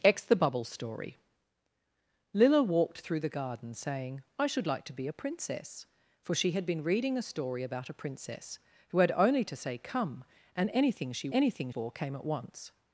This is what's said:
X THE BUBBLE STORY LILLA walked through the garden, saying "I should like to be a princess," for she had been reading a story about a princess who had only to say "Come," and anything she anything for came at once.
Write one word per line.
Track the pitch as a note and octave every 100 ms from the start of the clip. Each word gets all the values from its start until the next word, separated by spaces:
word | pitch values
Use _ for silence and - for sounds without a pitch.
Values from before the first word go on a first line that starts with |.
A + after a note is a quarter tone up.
X | G3 G3+
THE | -
BUBBLE | G#3 D3+ B2
STORY | A#2 - A#2 G#2+ F#2 - _ _ _ _ _ _ _ _ _ _ _
LILLA | G3 B3+ D4+
walked | A#3 E3+ E3+ -
through | - D#3+
the | D3+
garden, | C#3+ C3 A#2+ A#2
saying | A#2 D3 C3+ C3 C3+ - -
"I | C#4+
should | C#4
like | E3 C3+
to | -
be | C3+
a | C3+
princess," | - C#4 E4+ - C3 - - - _ _ _
for | -
she | F3 F#3
had | F3
been | F3+ E3
reading | D3+ G3+ C4 B3+
a | -
story | - C3 B2
about | B2+ B2+ B2+
a | D3
princess | C#3+ C3+ - - - - _ _ _
who | F3
had | F3
only | - G#3 C#4
to | -
say | C#3+ C#3 B2
"Come," | - B3+ F#3 B2+ - _ _
and | - F3+
anything | B3 C#4 - B2+
she | B2 C#3
anything | A#3+ C#4 - C3
for | A#2+ A#2
came | - C#3
at | C3+
once. | D3+ C#3+ A#2+ - - _ _